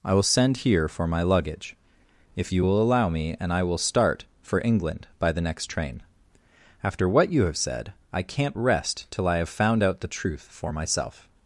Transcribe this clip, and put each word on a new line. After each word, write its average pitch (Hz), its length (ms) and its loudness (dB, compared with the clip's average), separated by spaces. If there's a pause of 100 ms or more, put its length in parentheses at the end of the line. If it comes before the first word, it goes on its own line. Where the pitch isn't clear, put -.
I 95 100 0
will 98 100 6
send 127 340 2
here 87 300 2
for 85 200 -4
my 82 140 0
luggage, 85 540 0 (600)
if - 160 -4
you 92 120 2
will 98 200 2
allow 117 280 2
me 80 320 -2
and 87 120 -2
I 90 100 0
will 87 140 0
start - 480 0 (160)
for - 200 -2
England 101 460 0 (120)
by 85 140 2
the 85 80 -2
next 82 260 -4
train. 69 360 -8 (800)
After 92 260 0
what 147 220 4
you 147 120 4
have 80 140 0
said, 62 360 -6 (200)
I 90 100 -2
can't 143 320 -4
rest 113 560 -2
till 92 160 -2
I 87 100 2
have 85 120 0
found 110 340 2
out 95 180 0
the - 60 -8
truth - 440 -6
for - 200 -8
myself." - 580 -6 (160)